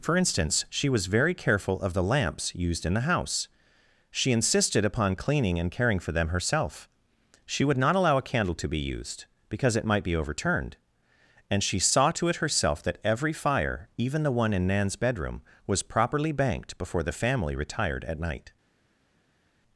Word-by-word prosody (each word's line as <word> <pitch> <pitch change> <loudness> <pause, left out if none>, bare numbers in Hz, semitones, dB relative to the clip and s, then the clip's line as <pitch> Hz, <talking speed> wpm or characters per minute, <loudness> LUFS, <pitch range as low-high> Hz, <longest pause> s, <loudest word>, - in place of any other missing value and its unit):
For 160 +3 +1
instance, 175 - +3
she 145 - 0
was 120 -8 +1
very 115 - +3
careful 100 - 0
of 100 -2 -3
the 95 - 0
lamps - - 0
used 85 -2 -3
in 90 +4 0
the 115 - +1
house 175 +6 0 0.7
she 130 - +2
insisted 120 - +4
upon 100 -3 +1
cleaning 125 -6 0
and 85 +1 -2
caring 120 -4 +1
for 85 - -6
them 85 +1 0
herself; 90 +1 -2 0.6
she - - -1
would 145 0 +2
not 140 +7 +4
allow 170 -8 +5
a 130 - -3
candle 105 -9 0
to 85 - -5
be 80 - -3
used, 70 -4 -7 0.2
because 115 +2 +1
it 110 - -3
might 105 -2 +2
be 85 -3 -1
overturned; 75 -5 -2 0.7
and 100 0 +1
she 100 - +1
saw 130 - +6
to 170 +1 -2
it 175 - +1
herself 85 - +1
that 90 - -3
every 110 +9 +1
fire, 110 - -1
even 130 +7 -1
the 145 - +1
one 115 -3 +1
in 90 -2 0
Nan's 100 0 0
bedroom, 110 - -3 0.2
was - - +1
properly 150 +1 0
banked 140 - -2
before - - -4
the - - -4
family 115 - -1
retired 75 +2 -4
at 80 -1 -7
night. 85 0 -7
110 Hz, 180 wpm, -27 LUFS, 90-140 Hz, 0.7 s, saw